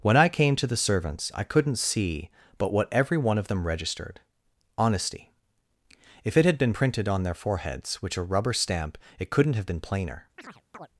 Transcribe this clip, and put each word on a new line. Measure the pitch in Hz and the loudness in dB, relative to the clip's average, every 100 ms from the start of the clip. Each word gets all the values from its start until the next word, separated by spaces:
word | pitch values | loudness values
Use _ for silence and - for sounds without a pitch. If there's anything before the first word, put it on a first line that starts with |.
When | 104 127 | 6 6
I | 165 | 6
came | - 147 | 4 2
to | 135 127 | 2 -2
the | 120 | -2
servants | - 98 82 76 - | 0 0 -2 -6 -8
I | - | -8
couldn't | 104 151 147 120 | 2 2 2 -2
see | - 117 95 78 90 _ _ _ | -2 -2 -2 -4 -10 _ _ _
but | 98 | 0
what | 101 104 | 2 2
every | 120 139 165 | 0 2 0
one | 117 107 | 2 0
of | 98 | 0
them | 98 85 | -4 -2
registered | 80 - - - - _ _ _ _ _ - | -4 -4 -8 -12 -16 _ _ _ _ _ 0
honesty. | 113 98 - - - _ _ _ _ _ _ _ - - | 0 0 -4 -8 -18 _ _ _ _ _ _ _ -20 -8
If | 113 160 | 2 4
it | |
had | 170 147 | 4 4
been | 123 | 0
printed | 104 135 - 101 | 2 0 0 0
on | 98 | 0
their | 90 | 0
foreheads | 85 104 95 78 65 - - | -4 -2 -2 -4 -8 -8 -8
which | 95 - | -6 -4
a | |
rubber | 87 95 120 | 0 0 0
stamp | 113 - 87 76 - - - | -2 -2 -2 -4 -8 -20 -10
it | 92 | -2
couldn't | - 147 | 2 2
have | 110 | 0
been | 95 85 | -2 -6
plainer. | - 98 87 - _ - - - _ 214 156 | -4 -4 -4 -10 _ -20 -20 -20 _ -20 -20